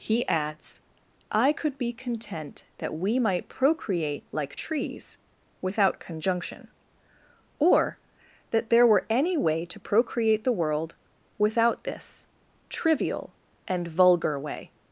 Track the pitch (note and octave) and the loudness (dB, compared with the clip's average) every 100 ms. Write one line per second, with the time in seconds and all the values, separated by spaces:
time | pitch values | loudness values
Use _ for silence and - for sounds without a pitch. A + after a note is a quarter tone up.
0 | - A3+ - D#3+ D3+ D#3 - - _ _ | 0 0 2 -2 -2 -6 -8 -8 _ _
1 | _ _ _ G#3 C4 D4+ D4+ C4 A#3 A#3 | _ _ _ 2 2 2 -4 -2 -6 -4
2 | B3 A#3 - E3+ D3+ - - - D#3 D#3+ | -6 -6 -6 -6 -8 -12 -18 -8 -6 -2
3 | F#3+ B3 A3+ F3+ - - C4+ D#4+ - F3 | 0 2 2 0 -6 0 2 2 -2 -2
4 | D3+ D3 _ D#3+ C#3+ - - D#4 E3 - | -2 -6 _ -6 -6 -8 -6 -4 -4 -6
5 | - - _ _ _ _ F#3 G3+ G3 - | -10 -10 _ _ _ _ -4 0 0 0
6 | - D#3+ F#3+ F3+ - - - _ _ _ | -10 -4 -2 -2 -6 -14 -18 _ _ _
7 | _ _ _ _ _ _ E4 A3+ C#3 - | _ _ _ _ _ _ 4 4 2 -6
8 | _ _ _ _ _ A3+ A3+ A#3 A#3+ G#3 | _ _ _ _ _ -4 2 4 6 4
9 | - A#3 E4+ F4 E3+ D#3+ E3+ - - G#3 | 2 0 0 0 0 0 -4 -10 0 0
10 | A#3+ - A3 A3 B3+ G3+ D#3 D3+ E3 - | 2 0 2 2 0 0 0 0 -4 -10
11 | _ _ _ _ G#3 A3+ A#3 - - - | _ _ _ _ 0 2 0 0 -8 -8
12 | - - - _ _ _ _ - D#4+ D4 | -8 -10 -14 _ _ _ _ -2 0 0
13 | E3 - - _ _ _ - F3+ E3+ D#3+ | 0 -4 -8 _ _ _ -4 -4 -2 4
14 | F3+ F3 D#3+ C#3+ C#3+ B2+ - _ _ | 6 6 2 -2 -6 -8 -10 _ _